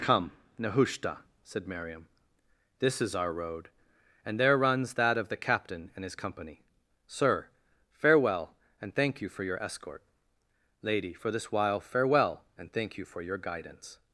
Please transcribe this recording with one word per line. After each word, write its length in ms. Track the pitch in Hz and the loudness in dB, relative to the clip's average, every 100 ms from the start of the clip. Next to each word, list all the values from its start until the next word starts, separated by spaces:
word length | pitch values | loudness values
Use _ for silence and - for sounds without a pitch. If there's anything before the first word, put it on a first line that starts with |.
"Come, 300 | - 113 85 - _ - | 4 4 2 -10 _ -6
Nehushta," 600 | 113 110 127 - 95 78 - _ | 0 4 2 2 -6 -6 -16 _
said 240 | - 107 90 | -10 -8 -6
Miriam, 420 | 87 82 82 80 _ _ _ _ _ _ _ | -8 -8 -12 -16 _ _ _ _ _ _ _
"this 220 | 131 - | 0 2
is 140 | 110 | -2
our 160 | 95 87 | 0 -2
road, 380 | 85 85 82 82 _ _ _ _ _ | -2 -6 -8 -12 _ _ _ _ _
and 140 | 110 110 | -6 2
there 180 | 131 139 | 4 6
runs 380 | 131 131 123 | 4 2 0
that 200 | - 117 | 2 2
of 140 | 117 101 | 2 -2
the 80 | 107 | -4
captain 540 | - 120 - 87 82 | 0 0 0 -10 -10
and 80 | - | -10
his 120 | 95 | -10
company. 500 | - 101 90 80 71 _ _ _ _ _ | -6 -8 -8 -14 -16 _ _ _ _ _
Sir, 420 | - 139 90 - _ _ _ _ | 0 2 2 -4 _ _ _ _
farewell, 640 | _ 151 156 120 90 80 _ _ _ | _ 6 6 4 0 -4 _ _ _
and 160 | 104 - | -6 0
thank 240 | 139 131 | 0 -2
you 80 | 101 | -8
for 160 | - | -6
your 180 | 95 90 | -4 -4
escort." 400 | 104 - - 71 _ _ _ _ _ _ _ _ | -6 -10 -12 -16 _ _ _ _ _ _ _ _
"Lady, 300 | 107 107 90 | -2 0 -2
for 180 | 85 113 | -6 -4
this 220 | 110 - | -4 -2
while 300 | 104 104 101 | 0 2 0
farewell, 640 | - 127 131 143 101 78 _ - | -2 0 4 4 4 -2 _ -18
and 160 | 87 | -6
thank 240 | 113 107 - | -4 -4 -8
you 80 | |
for 160 | 90 90 | -12 -10
your 180 | 87 98 | -6 -6
guidance." 600 | 95 85 78 71 - - _ | -6 -8 -10 -18 -20 -20 _